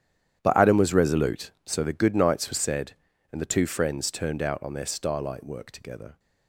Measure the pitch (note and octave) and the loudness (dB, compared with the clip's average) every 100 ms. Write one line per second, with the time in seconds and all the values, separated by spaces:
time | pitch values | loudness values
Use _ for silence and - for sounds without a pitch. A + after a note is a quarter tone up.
0 | _ _ _ _ - - G2+ G#2 F#2 F2+ | _ _ _ _ 2 6 6 6 4 4
1 | D#2+ D#2 C2+ A#1 - _ - - D#2 D2+ | 4 2 0 -4 -12 _ -8 -4 -4 0
2 | A2 G#2 F2 - - - - C#2+ C2+ _ | 2 4 2 2 -4 -6 -4 -4 -6 _
3 | _ _ _ D#2 D#2 F#2+ F2 - D#2+ C#2+ | _ _ _ -8 -2 0 -2 0 -2 -2
4 | - - D#2+ D2+ D2 C#2+ C#2+ C#2+ C#2 - | -8 -6 -6 -4 -4 -4 -8 -8 -8 -6
5 | D#2+ D2 C#2 B1+ C2+ C2 - - - A#1 | -4 -4 -6 -10 -12 -14 -14 -18 -16 -16
6 | A1 D2+ _ _ | -16 -20 _ _